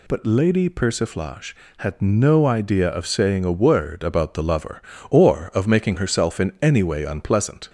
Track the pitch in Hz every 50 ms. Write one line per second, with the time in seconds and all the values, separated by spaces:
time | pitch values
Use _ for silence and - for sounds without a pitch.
0 | _ - 131 - - 113 110 123 156 180 185 185 180 175 - - 127 117 117 -
1 | 113 - - 95 80 71 62 - - - - - - - _ - - 101 - _
2 | 101 95 101 110 127 147 156 156 151 135 117 113 104 98 104 95 90 87 - 85
3 | 87 - - - 104 98 98 95 92 90 87 87 110 151 156 98 76 76 80 -
4 | 82 85 80 85 78 76 _ 80 80 82 82 78 - - - - - - - -
5 | - - - 147 185 131 73 78 82 87 - 95 95 110 110 110 - 110 92 85
6 | 98 90 - - 87 85 - - 92 95 - _ - 156 151 113 92 85 76 76
7 | 73 71 76 76 - - 110 104 - - - - - -